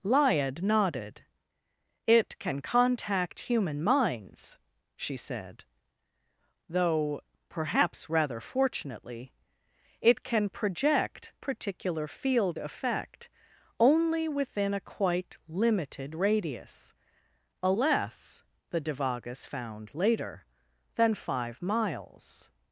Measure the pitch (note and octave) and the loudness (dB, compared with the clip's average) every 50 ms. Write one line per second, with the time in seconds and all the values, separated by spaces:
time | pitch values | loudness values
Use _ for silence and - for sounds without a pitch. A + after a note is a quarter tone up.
0 | - G3 B3 C#4+ D4 B3+ F#3 D3 C#3 C3+ C3+ D#3+ F3+ G3+ A3 A3 G3+ F3 D3 B2 | 2 2 4 4 4 4 4 2 2 0 -2 -2 0 2 2 4 2 2 0 -4
1 | G#2+ G#2+ - - - _ _ _ _ _ _ _ _ _ _ _ _ _ _ _ | -8 -8 -12 -16 -20 _ _ _ _ _ _ _ _ _ _ _ _ _ _ _
2 | _ - A3+ A#3 G#3 _ - _ - F3+ C3+ C#3 - - - B3 B3 B3+ B3 A3+ | _ 6 6 6 4 _ -8 _ -4 -2 -2 -2 -4 2 4 4 4 4 2 0
3 | - - G3+ F#3 F3+ - - - - - A#3+ A#3 G3+ D#3+ C#3+ D3 D#3 G3+ C4+ D4 | -2 -2 0 -2 -2 -4 -6 -14 -4 0 0 2 2 0 -2 0 2 2 2 4
4 | A#3 E3+ B2+ A2 G2+ - - - - - - _ _ _ _ _ _ _ _ - | 2 2 0 -4 -8 -14 -16 -16 -16 -16 -16 _ _ _ _ _ _ _ _ -8
5 | - - C3+ B2+ - - C3 A2 F#2 F#2 - - - _ _ _ _ _ _ _ | -6 -6 -4 -6 -4 -6 -6 -6 -6 -10 -14 -16 -20 _ _ _ _ _ _ _
6 | _ _ _ _ _ _ _ _ _ _ _ _ _ - D#3+ F3+ F3+ E3+ D#3+ D#3 | _ _ _ _ _ _ _ _ _ _ _ _ _ -4 0 2 2 4 2 2
7 | D3+ D3 D3 - _ _ _ _ _ _ - E3 D#3 D3 E3+ B3+ F3+ E3+ - - | 0 0 -2 -6 _ _ _ _ _ _ -6 -4 -4 0 2 2 2 2 0 -10
8 | - - D#3+ D#3+ D#3 C3 B2 A2+ - - - B3+ C4+ B3+ - - - C#3+ A#2+ G#2 | -6 0 2 2 2 2 -2 -8 -8 -4 0 2 2 2 0 -4 -6 -6 -10 -8
9 | _ A#2+ A#2+ A#2 B2 - _ _ _ _ _ _ _ _ _ _ _ _ _ _ | _ -8 -8 -8 -10 -12 _ _ _ _ _ _ _ _ _ _ _ _ _ _
10 | - A3+ A#3+ - _ - A#3 G#3+ G#3 G3+ - - - G3+ F3 - - D4 D4+ A3+ | 4 4 4 4 _ 0 0 0 0 0 -2 -2 -2 -2 0 2 2 2 4 2
11 | A#2+ G#2+ _ - - - _ _ - - B3 _ - G#3 F#3 _ - F#3+ E3 D#3+ | 0 -2 _ -14 -20 -20 _ _ -6 -6 -4 _ -4 -4 -4 _ -4 -4 -2 -2
12 | D3+ D3+ - - - C4+ C4 A#3+ G3+ F#3 D#3 D#3 D3 D3 - - - B3 G#3+ C3 | -4 -6 -8 -4 -2 2 2 2 2 2 -2 -4 -8 -8 -8 -4 -4 -2 -2 -2
13 | - _ - _ - - _ _ _ _ - _ _ _ _ _ A3+ C4 D4+ E4 | -4 _ -14 _ -20 -20 _ _ _ _ -20 _ _ _ _ _ 6 6 6 6
14 | E4 E4 D#4+ D#4+ D#4+ D#4+ C#4+ C#4+ C#4 - _ G#3 G3+ G3+ G3+ G3 _ - - - | 4 2 0 0 -2 -2 0 -2 -2 -2 _ -2 0 0 -2 -4 _ -10 -4 0
15 | G#3 F3+ F3 F3+ F#3 _ - - _ - D#3 F3+ A3 A#3 A3 G3 D3+ - - - | 0 2 2 0 -2 _ -18 -20 _ -8 -2 0 2 2 2 2 0 -4 -6 -8
16 | C3+ C#3+ D3+ D#3+ F#3 G#3 G#3+ G#3+ F3+ D#3 B2 G2 D2+ - - - - - _ _ | -8 -8 -4 0 2 2 2 2 0 -2 -6 -6 -10 -14 -18 -18 -20 -20 _ _
17 | _ _ _ _ _ _ _ _ _ _ _ _ - F#3 F#3+ G#3 B3+ D#4 C#4 D3+ | _ _ _ _ _ _ _ _ _ _ _ _ 0 2 2 4 2 2 2 2
18 | G2+ G#2+ - - - - - - _ _ _ _ _ _ - E3 C#3+ D#3 C#3 B2+ | 0 -4 -6 -10 -10 -10 -12 -12 _ _ _ _ _ _ -4 -2 -2 -2 -2 0
19 | C#3 C3 B2 A#2+ - B2 A#2+ - - - - C3 A#2+ A2+ G#2+ G#2+ G#2+ G#2+ - D#3 | 0 0 -2 -2 -6 -8 -8 -8 -8 -6 -6 -6 -6 -6 -8 -10 -12 -10 -4 0
20 | F#3 A3+ A#3 E3 A#2+ G2 D#2+ F#2+ _ _ _ _ _ _ _ _ _ _ _ - | 2 2 2 2 -2 -8 -8 -12 _ _ _ _ _ _ _ _ _ _ _ 2
21 | A3+ A3+ G#3+ - - - C#3+ B2+ A#2+ A#2+ A#2 - F3 F#3 G#3 A#3 A3 F#3+ C#3 G#2+ | 2 2 2 -2 -2 -2 -2 -2 -2 -4 -6 -6 -4 -2 0 0 0 -2 -4 -6
22 | F#2 - - - - - - - - - _ _ _ _ | -10 -14 -18 -20 -16 -14 -14 -14 -14 -16 _ _ _ _